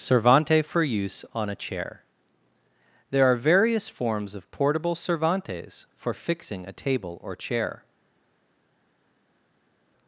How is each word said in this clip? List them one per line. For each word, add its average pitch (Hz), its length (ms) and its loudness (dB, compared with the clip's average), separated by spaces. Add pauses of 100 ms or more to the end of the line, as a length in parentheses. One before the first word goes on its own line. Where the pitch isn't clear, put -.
Servante 135 600 4
for 165 200 -2
Use 104 400 -2 (120)
on 110 120 -2
a 101 80 -6
Chair - 460 -8 (1080)
There 135 200 6
are 123 40 6
various 190 520 2
forms 107 460 -4
of 98 160 -12
portable 156 460 0
servantes 160 880 -4 (100)
for - 160 -4
fixing 107 540 -6
a 95 80 -12
table 98 480 -4
or 95 140 -8
chair. - 480 -4 (2250)